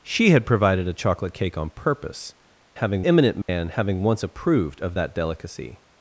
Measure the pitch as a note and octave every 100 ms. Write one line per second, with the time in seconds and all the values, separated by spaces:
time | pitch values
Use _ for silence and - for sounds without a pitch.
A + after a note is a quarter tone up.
0 | - - A3+ D3 - A2+ G2+ F#2 F2+ E2+
1 | G#2 F2 F#2 - F#2 D#2+ D#2 - - C#3+
2 | C#2 C2 - _ _ _ _ - A2 G2
3 | F#2 E3+ B2+ F2+ G2+ F2 E2 - G2+ F#2
4 | G#2 A2 F#2 - F3+ D3 D#2+ - F2+ F2+
5 | D#2 - E2 D#2+ - - - G#2 _ _